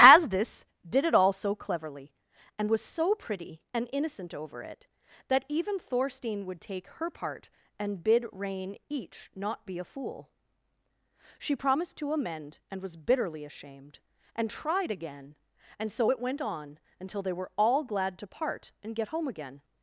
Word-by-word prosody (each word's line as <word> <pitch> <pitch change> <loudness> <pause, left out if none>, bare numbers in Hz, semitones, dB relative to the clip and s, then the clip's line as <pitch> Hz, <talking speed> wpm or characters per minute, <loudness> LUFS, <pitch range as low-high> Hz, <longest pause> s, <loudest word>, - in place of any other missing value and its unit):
Asdis 250 - +12 0.2
did 270 - +4
it 335 - +2
all 190 +1 +9
so 200 +1 0
cleverly, 155 -8 -5 0.5
and 210 0 0
was 225 - +4
so 340 +5 +2
pretty 195 - -7
and 240 0 -1
innocent 280 - -2
over 155 +1 -7
it, - - -13 0.4
that 265 0 +3
even 340 +7 0
Thorstein 250 - -2
would 185 -2 -6
take 190 -1 -7
her 335 +1 -4
part - - -7 0.3
and 205 -4 -3
bid 230 +2 +6
Rain 195 0 -5
each 275 - -6
not 205 +2 -4
be 185 -2 -5
a 180 - -4
fool. 270 +8 -8 1.1
She 290 - 0
promised 275 +6 +1
to 300 0 -2
amend, 160 - -3
and 190 -1 -6
was 185 -3 -8
bitterly 165 - +1
ashamed, 140 0 -14 0.4
and' 225 -1 0
tried 340 - 0
again: 145 -6 -7 0.4
and 215 0 -3
so 230 0 +4
it 260 - +3
went 260 +4 -2
on 155 - -5 0.2
until 190 +2 -4
they 190 -1 -1
were 185 +1 -6
all 240 +8 +5
glad 190 -7 -1
to 205 - -9
part 315 - -5
and 225 +2 -7
get 225 -1 -1
home 320 -1 -1
again. 145 - -8
210 Hz, 170 wpm, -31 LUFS, 180-265 Hz, 1.1 s, Asdis